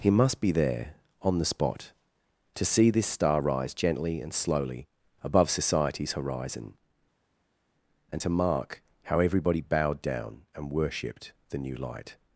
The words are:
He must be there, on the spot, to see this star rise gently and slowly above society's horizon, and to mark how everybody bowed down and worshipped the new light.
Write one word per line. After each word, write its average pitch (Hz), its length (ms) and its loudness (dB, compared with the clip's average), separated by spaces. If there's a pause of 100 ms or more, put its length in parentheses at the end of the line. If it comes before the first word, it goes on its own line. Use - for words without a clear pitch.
He 101 80 6
must 117 320 4
be 101 100 2
there, 71 440 0 (260)
on 92 160 2
the 82 80 2
spot, - 460 -4 (640)
to 95 100 -4
see 113 240 6
this 107 160 2
star 76 340 2
rise 65 360 -2
gently 82 440 0
and 67 140 -8
slowly 67 540 -2 (360)
above 82 280 4
society's 73 640 0
horizon, 64 600 -6 (1400)
and 78 100 -6
to 87 100 -2
mark 87 540 0 (200)
how 82 180 2
everybody 87 400 2
bowed 76 400 0
down 57 400 -6 (140)
and 73 140 -8
worshipped 73 600 -4 (200)
the 73 60 -6
new 67 200 -6
light. 60 400 -10 (180)